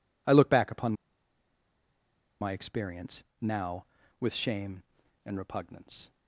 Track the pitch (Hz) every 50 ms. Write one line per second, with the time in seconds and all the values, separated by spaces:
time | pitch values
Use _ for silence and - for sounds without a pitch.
0 | _ _ _ _ _ - 139 147 139 - 143 123 104 - - - - 117 107 -
1 | _ _ _ _ _ _ _ _ _ _ _ _ _ _ _ _ _ _ _ _
2 | _ _ _ _ _ _ _ _ 104 98 95 92 - - - 117 104 92 85 87
3 | 90 - - - - _ _ _ 117 107 110 104 92 90 90 92 - _ _ _
4 | - _ _ _ 127 113 - - - 131 110 101 101 98 92 92 - _ _ _
5 | _ _ _ _ _ - 101 98 92 - - 101 87 - - - - - - -
6 | - - _ _ _